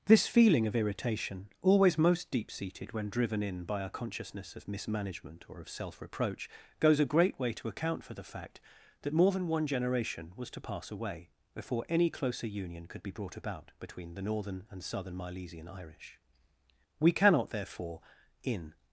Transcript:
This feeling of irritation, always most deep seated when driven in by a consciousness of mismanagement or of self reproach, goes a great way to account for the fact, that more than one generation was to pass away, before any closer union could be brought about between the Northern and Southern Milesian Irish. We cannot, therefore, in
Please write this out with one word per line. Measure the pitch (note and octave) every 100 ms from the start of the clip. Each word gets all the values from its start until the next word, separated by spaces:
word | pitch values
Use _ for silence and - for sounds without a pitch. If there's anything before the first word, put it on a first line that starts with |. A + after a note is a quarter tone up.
This | - G#3+
feeling | - A#3 A3+ C#3
of | A2
irritation, | A2+ G#2+ G2 B2 G#2+ - F#2+ G2 _
always | F#3 G3 F#3+ E3
most | D#3+ F3 -
deep | B2+ -
seated | - G2 - -
when | A2 G#2
driven | A2+ A2+ G#2+
in | G2+ F#2
by | F2 G2+
a | F#2+
consciousness | - A#2 - G#2 G2+ -
of | - -
mismanagement | G2+ - G#2+ G2+ F2 D#2 E2 -
or | E2
of | E2+
self | - F2+ -
reproach, | - - A#2 G2 - - - _
goes | D#3 D3
a |
great | C#3+ D#3+ - -
way | B2
to | G#2+ A2+
account | - E3 E3
for | -
the | -
fact, | F#2+ F#2+ E2+ - - - - _
that | C#3+
more | D#3 F#3+
than | F#3+ F3
one | D#3+ D3+
generation | C3+ B2 B2+ A2+ - E2+
was | G2+ B2
to | -
pass | - F#2+ -
away, | G2+ A2 E2+ F2 _ _
before | - - A#2+ -
any | E3 E3+
closer | - C3 A#2+ A2+
union | G2+ F#2 E2+
could | E2+ -
be | G2
brought | F2+ F#2+ -
about | G#2+ E2+ - _
between | - - E2+
the | F2
Northern | G2 G#2+ G2+ F#2 F#2+
and | F#2
Southern | - G2+ F#2 F#2
Milesian | F2+ F2+ F2 E2 E2
Irish. | F#2 E2 D#2 - - _ _ _ _ _ _ _ _
We | D#3+
cannot, | E3+ G3+ D3+ -
therefore, | G#2+ F#2+ - E2+ E2 - _ _ _
in | C3+ G#2 D#2 _ _